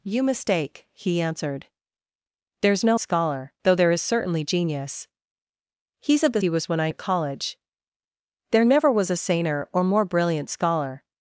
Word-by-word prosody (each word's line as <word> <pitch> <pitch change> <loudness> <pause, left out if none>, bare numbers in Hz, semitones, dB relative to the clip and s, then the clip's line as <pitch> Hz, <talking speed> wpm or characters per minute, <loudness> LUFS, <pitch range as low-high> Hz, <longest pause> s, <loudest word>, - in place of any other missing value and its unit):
"You 220 +6 -2
mistake," 200 - -2
he 180 -4 -2
answered 160 -4 -5 0.9
"There's 200 0 +3
no 230 0 +5
scholar, 155 -9 -2
though 185 -1 +5
there 175 -2 +4
is 170 -1 +1
certainly 180 -9 -1
genius. 150 -4 -3 0.9
He's 295 +1 +2
of 305 - +4
the 215 - +1
he 185 -3 +1
was 165 -1 -1
when 165 -2 -1
I 160 0 0
at 160 - -5
college. 160 -7 -3 0.9
There 225 -1 +5
never 290 +4 +6
was 205 -6 +1
a 180 - 0
saner 165 -5 -1
or 180 -1 +1
more 205 +3 +3
brilliant 170 -4 -1
scholar." 150 -6 -2
175 Hz, 160 wpm, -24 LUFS, 160-205 Hz, 0.9 s, never